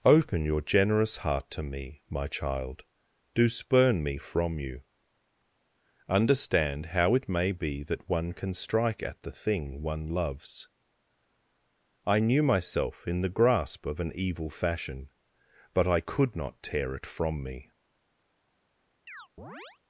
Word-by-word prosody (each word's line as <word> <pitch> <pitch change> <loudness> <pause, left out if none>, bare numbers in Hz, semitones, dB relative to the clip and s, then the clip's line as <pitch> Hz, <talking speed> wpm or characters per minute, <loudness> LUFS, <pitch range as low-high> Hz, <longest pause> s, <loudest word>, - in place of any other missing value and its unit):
Open 105 - +6
your 75 0 +1
generous 110 +5 +3
heart 70 -2 -2
to - - -4
me, 70 0 -8
my 70 0 -3
child; 65 -2 -4 0.5
do 120 0 +6
spurn 125 - +4
me 70 -2 -2
from 85 +2 -2
you. 65 -3 -7 1.3
Understand 90 - +3
how 85 +5 +3
it 130 -3 +1
may 90 +1 +1
be 75 -6 -4
that - - -5
one 85 0 -1
can 95 +1 -5
strike 110 +4 +1
at - - -6
the - - -8
thing 75 -9 -3
one 80 0 -4
loves. 80 -4 -3 1.4
I 105 +1 +4
knew 120 +7 +4
myself 115 - +1
in 90 +1 -1
the 95 - 0
grasp 115 - +3
of 75 - -5
an 85 -2 -3
evil 85 -4 -3
fashion, 75 -7 -4 0.6
but 90 -1 +3
I 85 -2 +3
could 135 - 0
not - - -7
tear 65 - -2
it - - -10
from 80 -3 -3
me. 65 -1 -11
85 Hz, 135 wpm, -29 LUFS, 75-105 Hz, 1.4 s, Open